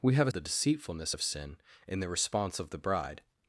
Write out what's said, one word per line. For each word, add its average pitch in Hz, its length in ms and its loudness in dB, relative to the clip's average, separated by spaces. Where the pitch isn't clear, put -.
We 127 140 6
have 139 120 6
a 131 40 2
the 92 80 -4
deceitfulness 82 720 -2
of 78 100 -4
sin 73 360 -6
in 95 120 -2
the 92 80 -2
response 95 520 0
of 82 100 -6
the 82 80 -8
bride. 78 440 -2